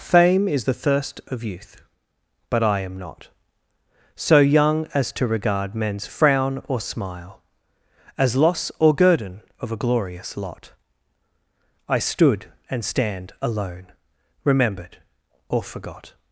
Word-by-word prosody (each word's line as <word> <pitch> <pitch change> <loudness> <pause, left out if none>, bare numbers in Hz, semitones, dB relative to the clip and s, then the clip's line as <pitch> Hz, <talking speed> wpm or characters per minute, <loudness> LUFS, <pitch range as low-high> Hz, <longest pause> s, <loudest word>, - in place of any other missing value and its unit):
Fame 180 +3 +5
is 135 -7 -1
the 130 - +1
thirst 140 +1 -1
of 130 -3 -6
youth, 105 -2 -10 0.7
but 115 -1 +1
I 105 -3 +2
am 95 0 -8
not 90 -3 -13 0.9
So 150 - +6
young 150 +2 +4
as 140 -4 0
to 125 - -1
regard 105 -3 -2
men's 105 -2 -3
frown 135 -3 +2
or 130 -5 -2
smile 95 -4 -8 0.8
As 130 -3 +2
loss 160 +5 +2
or 155 -1 +6
guerdon 145 - +3 0.2
of 115 - -6
a 115 - -4
glorious 105 -6 -3
lot; 95 -4 -9 1.2
I - - +3
stood - - +2 0.2
and 120 -4 -4
stand 100 -7 -3
alone, 95 -5 -4 0.6
remembered 130 -8 +1 0.5
or - - -1
forgot. - - -12
115 Hz, 130 wpm, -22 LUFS, 100-140 Hz, 1.2 s, So